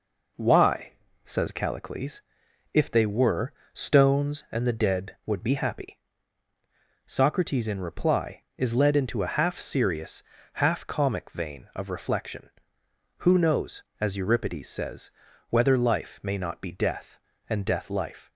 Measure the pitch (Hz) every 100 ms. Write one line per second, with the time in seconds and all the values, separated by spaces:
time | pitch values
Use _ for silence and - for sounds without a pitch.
0 | _ _ _ - 110 165 120 - - _
1 | _ _ - - 87 - 87 58 - -
2 | 143 - _ _ _ _ _ 156 - 117
3 | 110 107 123 85 123 _ _ - - 143
4 | 139 139 143 147 - 117 120 113 104 92
5 | 95 - - 98 107 139 131 - - _
6 | _ _ _ _ _ _ _ _ _ _
7 | _ - 139 - 170 131 110 98 90 -
8 | 160 117 - - _ - 120 117 143 147
9 | 135 113 90 - 170 - - 139 107 80
10 | 80 - _ - _ - 147 170 - -
11 | 139 98 - - 78 69 - - 98 90
12 | - 104 - - - _ _ _ _ _
13 | _ _ 175 180 165 123 71 - _ _
14 | 107 98 95 117 95 80 - - 73 60
15 | - _ - _ _ 117 123 127 120 92
16 | - - 98 101 87 - 90 87 98 -
17 | - - _ _ _ 107 95 87 - 98
18 | 82 - -